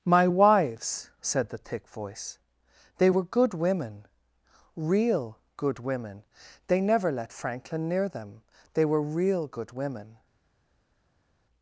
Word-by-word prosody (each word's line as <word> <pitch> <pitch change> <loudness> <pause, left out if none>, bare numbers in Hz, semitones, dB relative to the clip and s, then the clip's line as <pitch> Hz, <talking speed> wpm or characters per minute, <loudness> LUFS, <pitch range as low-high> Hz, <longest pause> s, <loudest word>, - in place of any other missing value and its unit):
"My 180 0 +7
wives," 180 - +4
said - - -1
the - - -10
thick - - -9
voice. 105 0 -10 0.6
"They 185 0 +6
were 185 0 +4
good 245 +8 +2
women. 160 - -2 0.7
Real 165 - 0 0.2
good 140 -4 -2
women. 120 -6 -6 0.5
They 180 0 +3
never 195 -4 +2
let 115 -4 -6
Franklin 160 +7 -6
near 190 +3 0
them. 110 - -13 0.3
They 160 -1 +3
were 155 0 +2
real 170 +2 0
good 115 -2 -10
women." 125 -5 -8
155 Hz, 125 wpm, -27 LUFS, 115-185 Hz, 0.7 s, My